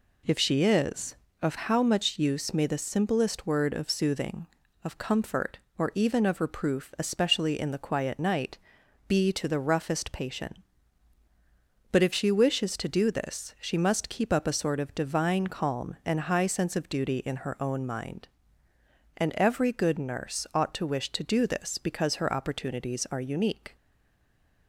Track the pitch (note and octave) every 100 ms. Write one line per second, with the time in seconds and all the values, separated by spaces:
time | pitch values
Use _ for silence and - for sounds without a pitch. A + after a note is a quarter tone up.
0 | _ _ - D#3 - C3+ G3 G3 C#3 -
1 | - - _ _ D#3+ - - A3+ B3 G3+
2 | - - D3 C#3+ - D#3 D3+ D3 - G3
3 | G#3 A3+ A3 - - D3 D3 - D3+ -
4 | D3+ C#3 - - E3 _ _ _ E3 -
5 | - G#3+ A3 C3 - - _ - D#3+ -
6 | A3+ B3 G3+ F3+ D#3 - D#3 C3+ - -
7 | - - F3 - D#3 D3+ D3 C#3 - C#3+
8 | C3+ - F3+ E3+ - - _ _ _ _
9 | _ G3 F#3+ F#3+ D#3 D3+ C3+ D#3+ - D#3+
10 | - - C3 - - - _ _ _ _
11 | _ _ _ _ _ _ _ _ _ F3+
12 | F3+ - G#3 G3+ C4 - G3 - D#3+ F3+
13 | A3 - - - - - - E3 F3+ A3
14 | - - A3 D#3+ D#3 C#3+ D3+ C#3+ C#3+ -
15 | C#3+ D#3 E3 F#3+ F#3 - D3+ B2 - -
16 | - D#3+ D#3 F3+ F#3+ - F3 F3 - C#3
17 | C3+ C3 - C3 C#3 - C#3 C3+ C3 A2+
18 | - - - _ _ _ _ _ _ _
19 | _ - E3 - G#3 A#3+ B3 A#3 E3+ D#3+
20 | C3+ B2 - - - D#3+ D#3 - D#3+ C#3
21 | - - E3 A3+ A#3+ - - - E3 -
22 | D3+ - E3 C3+ - C#3+ C3+ B2+ B2 B2
23 | - C3+ C3 D3 G#3+ - - _ _ _
24 | _ _ _ _ _ _